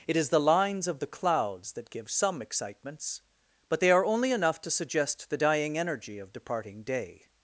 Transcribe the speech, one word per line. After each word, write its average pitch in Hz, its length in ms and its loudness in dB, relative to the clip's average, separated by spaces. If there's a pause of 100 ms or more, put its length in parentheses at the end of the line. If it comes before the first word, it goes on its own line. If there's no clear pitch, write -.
It 160 80 0
is 151 140 4
the 165 100 6
lines 185 480 4
of 156 120 -4
the 143 80 -6
clouds 110 640 -2
that 120 160 -12
give 113 200 -10
some 185 320 -2
excitements, - 800 -8 (480)
but 160 100 0
they 180 120 6
are 180 140 6
only 233 260 2
enough 175 300 0
to 165 100 -8
suggest - 580 -2
the 147 80 -2
dying 151 420 2
energy 143 400 -6
of 98 140 -14
departing 107 500 -8
day. 104 440 -6 (180)